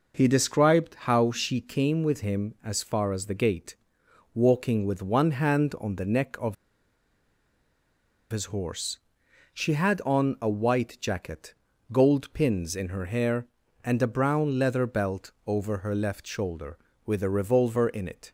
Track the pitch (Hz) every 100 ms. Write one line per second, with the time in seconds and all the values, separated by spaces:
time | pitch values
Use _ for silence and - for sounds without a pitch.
0 | _ - 127 131 - - 151 165 160 -
1 | - 120 117 120 - 127 - - 139 160
2 | 156 143 101 101 104 - 113 104 - 110
3 | 101 98 98 95 120 87 - - _ _
4 | _ _ _ 113 120 123 - 110 101 95
5 | 95 117 160 131 151 147 147 - 107 95
6 | 95 120 131 - 117 95 _ _ _ _
7 | _ _ _ _ _ _ _ _ _ _
8 | _ _ _ 110 95 101 85 - - -
9 | _ _ _ _ _ - - 147 190 196
10 | - 139 135 127 113 104 117 123 117 -
11 | - 92 - 78 - _ _ _ _ 120
12 | 135 143 - - 147 98 85 95 92 95
13 | 90 120 120 120 120 _ _ _ - 123
14 | 120 113 135 151 151 131 131 127 123 107
15 | 98 95 - _ - 104 101 101 101 104
16 | 104 98 - - 95 82 73 76 _ _
17 | - 104 95 101 98 127 123 120 117 110
18 | 92 - -